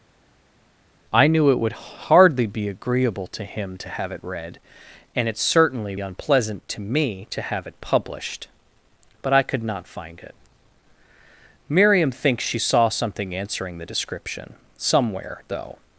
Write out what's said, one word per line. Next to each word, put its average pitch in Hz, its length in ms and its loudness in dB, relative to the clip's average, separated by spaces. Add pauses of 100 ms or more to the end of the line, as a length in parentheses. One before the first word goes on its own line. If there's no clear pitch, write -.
(1120)
I 120 140 6
knew 160 240 4
it 127 100 2
would 110 140 0
hardly 151 760 4
be 104 200 -2
agreeable 104 600 -2
to - 160 -12
him 95 340 -8
to - 120 -10
have 95 220 -6
it 87 120 -8
read, 90 340 -8 (580)
and 117 120 0
it 110 100 -4
certainly 127 600 0
unpleasant 104 720 0
to - 120 -8
me 107 500 -2
to - 100 -6
have 98 240 -4
it - 160 -16
published; - 680 -4 (760)
but 135 100 2
I 135 80 6
could 120 220 -4
not 101 240 -6
find 85 320 -12
it. - 160 -18 (1300)
Miriam 180 440 4
thinks 123 320 0
she - 160 -4
saw 117 280 4
something 104 460 -4
answering 92 460 -6
the 82 60 -8
description, - 680 -8 (240)
somewhere, - 680 0
though. - 320 -8 (180)